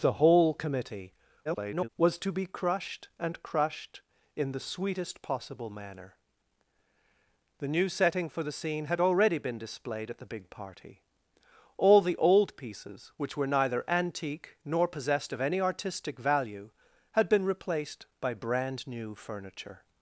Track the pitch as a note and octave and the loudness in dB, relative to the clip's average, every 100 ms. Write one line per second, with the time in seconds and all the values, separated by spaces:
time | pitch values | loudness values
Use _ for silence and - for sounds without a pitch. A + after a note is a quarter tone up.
0 | C#3+ - D#3 F3 D#3+ D3+ D3+ C3 - G#2 | 2 6 8 8 6 2 -2 -2 -4 -10
1 | F#2 _ _ _ D#3 F#3 G#2 E3+ F3 - | -12 _ _ _ -6 -4 -2 -2 -4 2
2 | E3+ D#3+ G3 F3+ F#3 - F3+ F#3+ - - | 2 2 -4 -4 -6 -2 -2 -2 -4 -12
3 | - _ E3+ E3+ - D#3 D#3 - - - | -16 _ -6 -6 -2 0 0 -2 -16 -20
4 | _ _ _ - C3+ C3 - - G3 F#3 | _ _ _ -4 -4 -4 -8 -4 -4 -4
5 | F3 - - C3 - A2+ A2+ G#2 G2+ F#2+ | -6 -10 -6 -6 -6 -10 -8 -8 -12 -12
6 | F#2 _ _ _ _ _ _ _ _ _ | -16 _ _ _ _ _ _ _ _ _
7 | _ _ _ _ _ _ C#3 D#3+ F#3+ - | _ _ _ _ _ _ -2 2 0 4
8 | F3 F3+ E3 - D3+ - D#3+ D3+ D3 E3+ | 2 2 -4 -4 -6 -6 -4 -4 -2 2
9 | F3+ F3+ G#3+ D#3+ B2 A#2 A2 - - A2 | 4 4 4 2 -4 -6 -10 -10 -8 -6
10 | A2 - G#2 A2 F#2 - G2 F#2 - - | -6 -10 -10 -10 -10 -12 -12 -12 -20 -20
11 | _ _ _ _ _ - _ - F#3+ G#3 | _ _ _ _ _ -20 _ 4 8 8
12 | F3+ E3 F3+ G3 G#3 - A#2+ G2+ - G#2 | 8 4 6 6 4 -4 -12 -12 -14 -16
13 | - - C#3 D3+ C#3 C#3 C3+ B2 - F3 | -18 -8 -6 -2 0 2 2 0 0 0
14 | F3+ - D3+ D3+ - _ D3 E3 F3 E3 | 0 -4 -8 -8 -14 _ -4 0 0 0
15 | B2+ C#3+ - A#2+ C3+ F#3 F#3 F3+ F#3+ - | 0 0 -2 -2 -2 0 0 -2 -8 -6
16 | - B2 B2 D3 A#2+ G2+ G#2 _ _ _ | -10 -4 0 2 0 -10 -14 _ _ _
17 | _ - F#3+ G#3 F#3+ F#3 - D#3+ D3 - | _ 0 4 2 2 -2 -2 -4 -4 -14
18 | - _ B2+ A2+ A#2 B2 C3 B2+ - A#2 | -20 _ -4 -4 -2 -2 -2 -6 -8 -8
19 | A2 G#2 - G#2 G2 - G2+ F#2+ _ _ | -10 -12 -10 -10 -10 -14 -16 -16 _ _